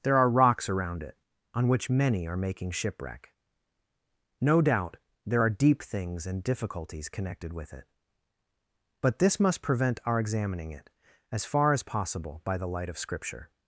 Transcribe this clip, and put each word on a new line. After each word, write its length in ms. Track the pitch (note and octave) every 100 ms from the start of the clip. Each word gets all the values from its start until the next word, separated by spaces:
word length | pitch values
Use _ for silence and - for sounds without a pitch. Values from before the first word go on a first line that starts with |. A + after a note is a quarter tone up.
There 140 | C#3 C3+
are 120 | B2+
rocks 380 | A#2+ B2+ A#2+ -
around 360 | F#2+ F2+ F2
it 140 | D2 - _ _ _
on 140 | A#2 B2
which 220 | B2+ -
many 380 | C3 C#3 G2+ E2
are 100 | F2+
making 340 | F#2+ F#2 F#2
shipwreck. 640 | F2 G#2 - C2 A1+ - _ _ _ _ _ _ _ _ _ _ _
No 220 | C3+ E3
doubt 360 | D3+ A2 E2+ - _ _
there 180 | - A#2
are 100 | A2+
deep 320 | G2+ C#3+ C#3+
things 420 | - G#2 F2+ F2
and 180 | F2+ F#2
difficulties 680 | G#2+ B2+ A2+ F2 D#2+ D#2 D2+
connected 440 | - F#2+ - E2
with 200 | E2 D#2+
it. 120 | C2+ - _ _ _ _ _ _ _ _ _ _ _
But 180 | C3 A#2
this 220 | G3 -
must 200 | G3 -
prevent 400 | - B2 B2+ A#2
our 140 | - A#2
examining 520 | G#2+ A2 G#2 F2+ D#2+
it 200 | D2+ - _ _ _ _
as 140 | G#2+
far 280 | - D3 D3
as 100 | C#3+
possible 580 | - A2 F#2 F#2 D#2+ D2+
by 120 | - F#2+
the 100 | F2+
light 220 | F2+ F2
of 80 | E2
Scripture. 540 | - E2+ - A#1+ - _